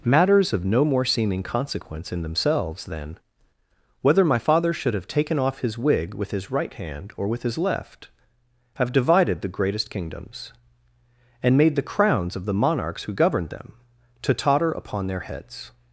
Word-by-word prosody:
Matters 180 +10 +5
of 100 -5 -2
no 115 +8 +3
more 130 -4 +2
seeming 105 -7 +1
consequence 95 - -5
in 85 -1 -4
themselves 80 +1 -1
than, 80 0 -9 0.8
"Whether 155 +8 +5
my 130 -8 +3
father 165 +7 +3
should 125 -8 -2
have 95 -3 -5
taken 150 - -1
off 135 0 -1
his 120 -2 -3
wig 110 - 0
with 100 -1 -5
his 100 -1 -5
right - - -2
hand 80 +5 -10
or 100 - -2
with 115 +3 -3
his 120 -2 -2
left,", - - -4 0.7
have 125 -2 -1
divided 165 +8 +4
the 95 -2 -6
greatest 100 +2 -1
kingdoms, 95 +7 -9 0.9
and 125 +1 +5
made 155 +1 +5
the 140 - -2
crowns 105 - +2
of 90 - -8
the 100 - -2
monarchs 100 - 0
who - - -5
governed - - +2
them, - - -13 0.5
to 135 - +2
totter 145 +6 +2
upon 100 -10 -5
their 95 -1 -5
heads. - - -11
120 Hz, 175 wpm, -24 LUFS, 95-140 Hz, 0.9 s, Matters